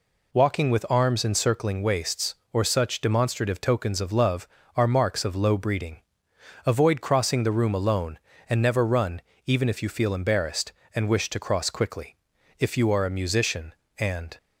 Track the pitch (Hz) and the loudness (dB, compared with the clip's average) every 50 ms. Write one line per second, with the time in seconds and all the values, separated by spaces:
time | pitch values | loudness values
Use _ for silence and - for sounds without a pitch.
0 | _ _ _ _ _ _ _ 127 135 143 - - 151 131 117 110 - - 127 123 | _ _ _ _ _ _ _ 4 4 4 4 0 2 2 2 0 0 2 2 2
1 | 127 127 123 113 - 113 101 - - 123 113 - - 104 98 95 98 110 104 87 | 4 2 2 0 0 0 -2 0 2 0 0 0 -2 -4 -4 -2 0 0 -2 -2
2 | 82 - - - - - - _ _ _ - 117 110 - - 131 123 - - - | -2 -6 -6 -6 -6 -8 -8 _ _ _ -2 0 0 2 2 0 0 0 -4 -4
3 | - 113 107 113 123 123 - - 117 101 92 - - - 123 - - 107 98 90 | 0 0 2 2 2 0 -2 -4 -2 -2 -2 -2 0 0 0 0 0 -4 -4 -4
4 | 98 87 104 117 120 101 90 90 - _ _ _ _ _ _ - 120 120 123 135 | -4 -2 2 2 2 2 0 -4 -8 _ _ _ _ _ _ 0 2 2 4 2
5 | 120 95 - - - 104 87 95 101 107 107 98 98 107 101 92 85 80 80 - | 2 0 -2 -4 -6 -4 -2 0 2 2 2 2 0 -2 -4 -4 -6 -10 -12 -16
6 | _ _ _ _ _ _ _ _ - - - - _ 135 120 123 151 165 160 135 | _ _ _ _ _ _ _ _ -20 -20 -20 -4 _ 0 2 4 4 4 2 0
7 | - - 139 131 120 - - 123 113 113 107 113 117 110 101 92 95 107 107 95 | 0 0 0 2 2 0 0 0 0 0 2 2 0 2 0 0 2 2 0 0
8 | 85 82 80 - _ _ _ - _ - 120 113 113 123 117 127 120 113 120 123 | -2 -6 -10 -14 _ _ _ -20 _ -2 0 2 2 2 2 2 2 2 2 0
9 | 110 90 85 85 _ _ _ _ _ - 131 123 131 120 104 - 107 104 - - | 0 -2 -4 -10 _ _ _ _ _ -2 0 2 2 0 -2 -2 -4 -6 -2 0
10 | 113 104 98 92 92 104 107 101 85 76 - - - - _ _ _ _ _ 117 | 0 0 0 0 0 2 2 2 0 -2 -4 -6 -8 -8 _ _ _ _ _ -4
11 | 107 104 113 104 - - - 107 - - 104 90 - - - - 110 - - 87 | 0 0 0 0 0 -4 -8 -8 -2 -2 -2 0 0 -4 -2 -2 -4 -4 -4 -12
12 | 80 - _ _ _ _ _ _ _ _ _ _ 131 - - 127 117 107 104 98 | -14 -14 _ _ _ _ _ _ _ _ _ _ -4 -2 2 2 2 4 4 2
13 | 95 92 95 95 92 87 101 117 113 - - 85 80 80 _ _ _ _ _ - | 0 0 -2 -2 -2 0 0 0 0 0 -4 -6 -10 -12 _ _ _ _ _ -4
14 | 110 98 90 85 85 80 - - _ _ _ _ | -4 -2 -2 -4 -8 -12 -16 -20 _ _ _ _